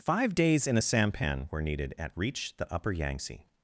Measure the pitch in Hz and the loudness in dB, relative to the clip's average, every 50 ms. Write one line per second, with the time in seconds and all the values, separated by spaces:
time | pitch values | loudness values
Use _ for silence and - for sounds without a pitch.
0 | _ - 165 214 262 240 175 175 165 165 156 151 - 139 120 113 - - - 117 | _ 0 0 2 2 2 2 4 4 4 4 4 4 4 2 2 4 4 4 4
1 | 107 104 - - - 73 69 67 67 - - 78 78 78 76 71 73 67 69 - | 4 2 2 0 0 0 0 -2 -4 -4 -4 -2 -2 -2 -2 -2 -4 -6 -6 -8
2 | 82 - _ 82 95 127 - - - - - - 90 - - 85 - 110 95 82 | -8 -8 _ -4 -4 -4 -4 -6 -10 -10 -6 -8 -6 -4 -4 -4 -2 -2 -2 -2
3 | 78 69 67 65 - - 62 - - _ _ _ | -2 -2 -4 -6 -8 -10 -12 -14 -16 _ _ _